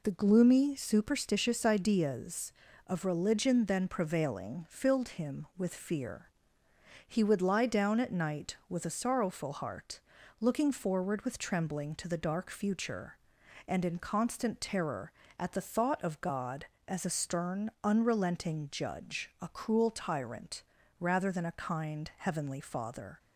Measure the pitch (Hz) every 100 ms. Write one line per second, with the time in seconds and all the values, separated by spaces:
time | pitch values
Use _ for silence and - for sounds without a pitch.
0 | 214 180 202 220 240 262 285 269 - 214
1 | - 285 - 196 - 240 226 214 185 196
2 | 147 120 - - - _ - - - 185
3 | 185 175 190 226 269 247 208 190 185 -
4 | 156 165 151 98 95 156 160 - 269 269
5 | 247 - 151 139 147 - 180 - - 156
6 | 117 - - _ _ _ _ _ - -
7 | _ - 208 202 185 208 240 214 202 220
8 | 254 180 156 147 - - _ 175 165 -
9 | 247 262 190 - 135 - 120 98 - -
10 | _ - - _ 226 240 294 - 202 185
11 | 185 208 254 - - 180 160 147 147 156
12 | 170 165 165 160 - - 202 185 - 95
13 | - - _ _ - - - 185 175 175
14 | - 208 233 - 233 - - 196 160 104
15 | - _ - - 180 - - - 247 302
16 | 175 151 - 135 123 135 - _ - 185
17 | 180 - - 175 175 190 214 _ 208 220
18 | 233 220 180 175 170 156 143 - 131 -
19 | - - - _ 170 - - 220 226 -
20 | - 151 117 117 - - _ _ _ _
21 | 175 185 190 180 170 - - 165 156 151
22 | 156 - - 156 143 135 - 143 113 127
23 | 95 160 _